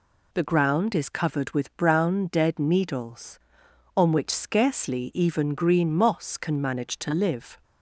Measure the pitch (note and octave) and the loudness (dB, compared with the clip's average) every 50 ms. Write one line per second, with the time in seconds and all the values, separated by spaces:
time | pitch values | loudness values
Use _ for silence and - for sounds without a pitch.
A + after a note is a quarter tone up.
0 | _ _ _ _ _ _ _ F3+ D#3+ - E3 D#3 C#3+ C#3 C#3+ D#3 F#3+ A3 G#3+ E3 | _ _ _ _ _ _ _ -4 -2 2 2 4 4 4 2 2 0 0 -2 -2
1 | C#3 - - - F3 D#3 - C#3+ C3+ - - D3 C3+ - _ - F3 E3+ D#3 D#3+ | -4 -4 -4 -4 -4 -2 -2 -4 -6 -2 -2 -4 -4 -4 _ 0 2 4 4 4
2 | E3 E3+ F#3 G3+ G3 E3+ - E3 D#3 E3 D#3+ - D3 D3+ F3 F#3+ F#3 F3+ D3 B2+ | 2 2 0 -2 -2 -2 0 0 0 0 0 0 0 2 2 2 2 0 -4 -6
3 | A#2 A#2 A#2+ - - - - _ _ _ _ _ _ _ _ _ _ _ _ G3 | -6 -8 -14 -16 -20 -20 -20 _ _ _ _ _ _ _ _ _ _ _ _ 2
4 | F3+ E3 D#3 D3+ - - - - - _ - G#3 A#3+ C#4 B3+ - - - B2+ B2+ | 2 4 4 0 0 -2 -8 -8 -8 _ 0 2 2 2 0 -4 -6 -4 -4 -4
5 | B2 - _ F3 F3 E3+ - D#3 D3 D3 C#3+ C3+ E3+ E3+ F3+ F3+ E3+ D#3+ D#3 E3+ | -6 -6 _ 0 0 0 2 0 -2 -2 -2 0 2 2 4 4 2 2 2 2
6 | A3 A#3 F3 - - - - - - E3 D3+ C#3+ C#3+ C3 B2+ B2 A#2+ - - _ | 2 2 2 -2 -10 -14 -12 -10 -6 -4 -2 -2 -2 -2 -2 -4 -6 -8 -10 _
7 | - D3+ D3 E3+ G#3 F#3+ C#3 A#2 - - - - _ _ _ _ | -6 -4 -2 0 0 -2 -2 -6 -10 -16 -20 -20 _ _ _ _